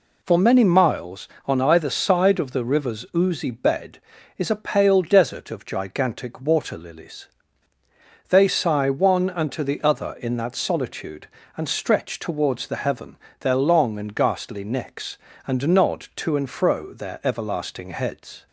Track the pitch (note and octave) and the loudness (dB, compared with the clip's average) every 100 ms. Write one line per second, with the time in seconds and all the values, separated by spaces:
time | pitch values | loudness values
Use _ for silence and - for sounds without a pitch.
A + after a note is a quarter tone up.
0 | _ _ - F3 G#3 B3+ G#3 F3+ E3+ F2 | _ _ 0 4 6 6 6 6 4 2
1 | F2 F#2+ - - - C3 C3+ E3+ D3+ - | -6 -12 -16 -12 -2 0 4 2 2 -4
2 | - F3 F#3+ F#3+ C3+ B2+ A#2+ D3 C3+ G#2+ | 2 4 4 2 -2 -4 0 0 -2 -6
3 | B2 E3+ F#3 D3+ C#3 A#2 D#3 G2+ D#2+ - | -4 0 0 0 -6 0 0 0 -8 -20
4 | _ - - - F3 G#3 - G3+ G3+ G3 | _ -20 -20 -8 -4 -4 0 2 4 4
5 | E3+ G3 D#3+ F2 - G#2 - G#2 G2 - | 6 6 6 -2 -10 -12 -6 -6 -4 -4
6 | B2+ - B2 - C3+ D#3+ - F2 E2+ D#2+ | -4 -4 -12 -6 0 0 0 -12 -12 -16
7 | - - - _ _ _ _ _ _ _ | -18 -18 -20 _ _ _ _ _ _ _
8 | _ _ _ F#3 G3 - F3 D3+ C#3 C#3 | _ _ _ 4 4 2 0 2 0 2
9 | F#3+ F#3 F#3 F3 D#3 - C#3 C#3+ - - | 2 2 0 -2 -4 -2 -4 0 0 0
10 | D#2+ - A#2+ A#2+ A#2 - - E3+ B2+ - | -4 -6 -4 -2 -4 -6 -4 -2 -4 -8
11 | D#2+ D#2 - - - - E3 - - A3+ | -12 -12 -16 -20 -16 -10 -6 -6 0 0
12 | - - - D3+ D3 A#2+ - A2+ C#3+ C#3 | 0 -8 -6 0 0 -2 -6 -4 -2 -4
13 | - - - _ C3+ C3 D3 E3+ B2 G#2 | -8 -18 -20 _ 0 2 4 4 2 -2
14 | G#2 G#2+ B2+ F#2 - G2+ G2+ B2+ - - | -6 0 0 0 -8 -10 -4 -4 -6 -12
15 | - - - - - C3 C#3+ F#3+ C#3+ D#2+ | -14 -14 -20 -14 -4 -2 2 4 2 -2
16 | - - - D3 C3+ - F3+ F#2+ D#2 G2+ | -10 -8 -2 -2 -4 0 0 0 -6 -10
17 | G2 F#2 C3 A#2+ G#2+ F#2 - - F#2 F2 | -10 -4 -4 -4 -4 -4 -6 -12 -10 -6
18 | B2+ - - - _ | -6 -6 -18 -20 _